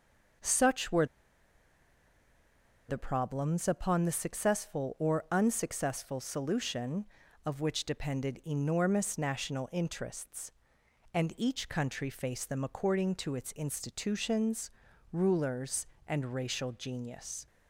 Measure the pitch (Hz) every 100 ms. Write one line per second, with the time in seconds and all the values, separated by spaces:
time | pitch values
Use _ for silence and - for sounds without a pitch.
0 | _ _ _ _ - - 254 262 - 170
1 | 151 _ _ _ _ _ _ _ _ _
2 | _ _ _ _ _ _ _ _ - 139
3 | - 131 127 135 143 170 - - - 175
4 | 170 - - - 208 208 - 151 135 -
5 | 156 156 - 180 220 - - - 143 -
6 | - 135 - 147 139 226 - 123 123 175
7 | 208 - - - - 139 156 - - 143
8 | 151 135 135 123 160 147 143 170 180 202
9 | 196 - 143 135 - 135 127 175 170 -
10 | 120 - - - - _ _ _ _ _
11 | - 175 165 - 240 - - - 139 -
12 | 139 - 131 123 - 135 135 - 196 190
13 | 190 185 - 135 - - 151 - - -
14 | 208 208 - 220 220 226 - - - -
15 | - 165 190 175 139 123 131 - - -
16 | - 151 127 127 127 - 127 117 131 127
17 | 120 123 - - - _